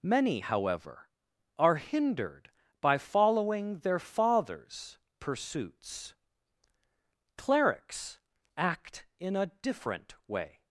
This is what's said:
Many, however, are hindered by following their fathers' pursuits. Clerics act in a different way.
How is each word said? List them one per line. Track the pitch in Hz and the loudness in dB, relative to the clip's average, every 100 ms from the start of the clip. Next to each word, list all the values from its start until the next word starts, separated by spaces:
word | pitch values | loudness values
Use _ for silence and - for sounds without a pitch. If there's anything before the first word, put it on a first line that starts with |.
Many, | 180 254 262 120 | 2 2 4 0
however, | - 107 98 87 - - - _ _ _ _ - | 0 0 2 -2 -6 -18 -20 _ _ _ _ 2
are | 165 | 4
hindered | 156 - 302 285 165 92 69 - _ _ _ | 4 -2 -2 0 -2 -6 -8 -20 _ _ _
by | 143 139 | 2 2
following | - 202 208 220 208 208 208 190 | 2 4 4 4 0 -2 -4 -6
their | 190 180 | -2 -2
fathers' | - - 226 233 143 80 57 - - - _ _ | -2 0 4 4 0 -12 -12 -16 -16 -20 _ _
pursuits. | - 127 - 156 92 _ - - - _ _ _ _ _ _ _ _ _ _ _ _ - | -8 -6 -6 -6 -6 _ -16 -14 -14 _ _ _ _ _ _ _ _ _ _ _ _ -10
Clerics | - 285 254 101 - - - - _ _ _ - | 2 4 4 0 -10 -12 -12 -16 _ _ _ -2
act | 175 160 - - - _ | -2 -2 -12 -20 -20 _
in | 185 | -4
a | 196 196 _ | -2 -4 _
different | 269 262 120 90 - - - | -6 -4 -6 -8 -10 -20 -6
way. | 101 80 _ _ | -6 -6 _ _